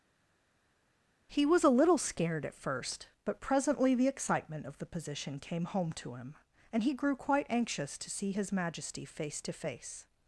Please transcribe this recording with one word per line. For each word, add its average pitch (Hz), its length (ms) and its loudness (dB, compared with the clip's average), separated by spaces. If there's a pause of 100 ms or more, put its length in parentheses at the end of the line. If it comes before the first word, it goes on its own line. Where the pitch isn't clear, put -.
(1300)
He 285 160 2
was 339 160 8
a 262 160 8
little 330 180 8
scared 165 480 -2
at - 120 -8
first, - 500 -4 (160)
but - 160 -4
presently 262 560 4
the 254 140 4
excitement 156 580 -2
of 139 120 -12
the - 140 -10
position 147 460 -6
came 170 260 -4
home 170 280 -2
to 123 220 -10
him, 127 200 -12 (380)
and 226 100 0
he 285 100 2
grew 277 220 0
quite 277 340 0
anxious 220 500 -2
to - 120 -12
see 196 220 -4
his 190 200 -4
majesty 170 540 -4
face - 380 -8
to 170 100 -6
face. - 540 -10 (200)